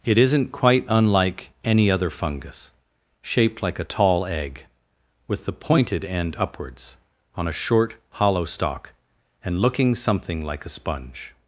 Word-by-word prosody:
It 110 -2 +2
isn't 130 +2 +5
quite 125 0 +4
unlike 105 -5 +2
any 110 -2 +4
other 95 -2 +1
fungus; 75 -3 -7 0.5
shaped 115 -1 +1
like 90 -3 -2
a 90 - -3
tall 95 +1 +2
egg, 75 -6 -6 0.6
with - - -4
the - - -4
pointed - - +1
end 85 -4 -4
upwards, - - -6 0.4
on 85 -1 -3
a - - -3
short, 115 +5 +1
hollow 95 -4 +1
stalk, - - -5 0.5
and 90 +1 -3
looking 125 0 +3
something 95 -9 -2
like 75 -1 -7
a - - -10
sponge. 65 -5 -8
95 Hz, 145 wpm, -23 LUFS, 85-115 Hz, 0.6 s, isn't